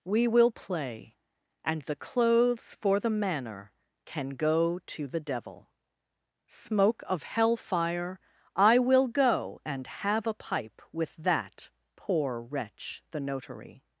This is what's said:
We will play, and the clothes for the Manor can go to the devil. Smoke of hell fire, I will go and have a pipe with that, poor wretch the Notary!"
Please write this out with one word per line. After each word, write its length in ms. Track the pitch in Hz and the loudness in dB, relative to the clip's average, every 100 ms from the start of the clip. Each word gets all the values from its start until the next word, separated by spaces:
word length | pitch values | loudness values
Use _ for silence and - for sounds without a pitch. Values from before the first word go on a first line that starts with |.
We 240 | 185 214 240 | 0 2 4
will 240 | 233 233 | 6 4
play, 640 | - - 170 135 113 113 _ _ _ _ _ | 2 -6 -4 -4 -8 -14 _ _ _ _ _
and 200 | - 160 | -4 -4
the 120 | 143 | -4
clothes 800 | 147 - 247 233 233 247 233 - - | -8 -4 0 4 4 2 0 -8 -2
for 180 | 202 196 | 0 2
the 100 | 220 | 0
Manor 640 | 214 202 151 120 101 104 _ _ _ | -2 -2 -2 -6 -10 -14 _ _ _
can 260 | - 156 135 | -10 -6 -6
go 480 | 131 156 160 170 175 | 0 2 2 2 -2
to 280 | - - 139 | -8 -8 -4
the 120 | 160 | -4
devil. 500 | 151 127 107 95 - _ _ _ _ _ _ _ _ | -4 -6 -6 -16 -20 _ _ _ _ _ _ _ _
Smoke 560 | - - 208 202 - - | -16 -2 4 4 2 -4
of 160 | 180 | -4
hell 320 | - - 226 | -2 2 2
fire, 640 | 233 - 175 170 175 175 190 _ _ _ | 2 -2 -2 0 -2 -6 -10 _ _ _
I 240 | - 208 247 | 4 6 6
will 280 | 247 262 262 | 6 4 4
go 540 | 254 262 160 98 107 | 2 4 2 -2 -8
and 220 | - 135 131 | -6 -6 -6
have 380 | - 202 214 | -6 -2 0
a 80 | 226 | -2
pipe 480 | - - 160 110 - - | -6 -4 -4 -4 -14 -10
with 240 | 165 165 - | -4 -4 -2
that, 520 | 170 147 95 - - _ _ | 0 0 -2 -16 -20 _ _
poor 460 | - - 170 139 120 | -12 0 0 0 -4
wretch 600 | 117 139 107 - - - _ | -4 -6 -6 -8 -12 -12 _
the 80 | 151 | -6
Notary!" 640 | 139 135 - 117 110 101 _ _ | -4 -6 -8 -14 -14 -18 _ _